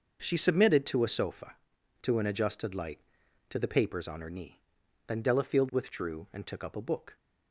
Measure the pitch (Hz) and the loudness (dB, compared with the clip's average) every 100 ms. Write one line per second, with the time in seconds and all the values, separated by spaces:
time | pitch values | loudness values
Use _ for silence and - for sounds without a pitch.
0 | _ _ - 165 - 165 214 147 - 131 | _ _ -4 2 2 6 6 6 2 0
1 | 117 - 92 - - - _ _ _ _ | 2 2 -2 -4 -18 -20 _ _ _ _
2 | - 117 104 101 104 - 104 95 80 76 | 0 2 0 0 -2 -2 -6 -4 -6 -10
3 | _ _ _ _ _ - 110 139 110 90 | _ _ _ _ _ -4 0 2 0 -4
4 | 85 80 80 90 85 _ _ _ _ _ | -8 -10 -8 -10 -12 _ _ _ _ _
5 | - 113 110 127 139 135 131 127 127 - | -6 -2 2 2 4 2 4 0 -2 -6
6 | 85 78 90 104 - 98 82 - 123 165 | -6 -6 -10 -10 -8 -8 -8 -8 -4 -6
7 | - - _ _ _ | -6 -20 _ _ _